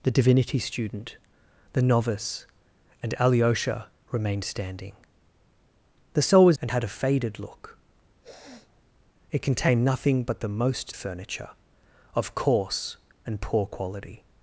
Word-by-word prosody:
The 130 Hz, -, +2 dB
divinity 130 Hz, +2 st, +4 dB
student, 110 Hz, -2 st, -6 dB, 0.6 s
the 130 Hz, -, +2 dB
novice, 115 Hz, -3 st, +1 dB, 0.6 s
and 115 Hz, -, -3 dB
Alyosha 120 Hz, -3 st, +2 dB, 0.2 s
remained 105 Hz, -4 st, -2 dB
standing. 95 Hz, 0 st, -7 dB, 1.2 s
The 150 Hz, -, +3 dB
cell 190 Hz, +3 st, +9 dB
was 175 Hz, -4 st, +8 dB
and 120 Hz, -, -4 dB
had 120 Hz, 0 st, -1 dB
a -, -, -2 dB
faded 125 Hz, 0 st, -1 dB
look. -, -, -15 dB, 1.5 s
It -, -, -1 dB
contained 125 Hz, -2 st, +2 dB
nothing 130 Hz, 0 st, +2 dB
but 120 Hz, -1 st, -4 dB
the 110 Hz, -, -5 dB
most 120 Hz, +4 st, -2 dB
furniture, 95 Hz, -1 st, -8 dB, 0.6 s
of -, -, -3 dB
coarse -, -, 0 dB, 0.3 s
and 105 Hz, -3 st, -6 dB
poor 105 Hz, 0 st, 0 dB
quality. 95 Hz, +1 st, -10 dB
115 Hz, 120 wpm, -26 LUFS, 105-130 Hz, 1.5 s, cell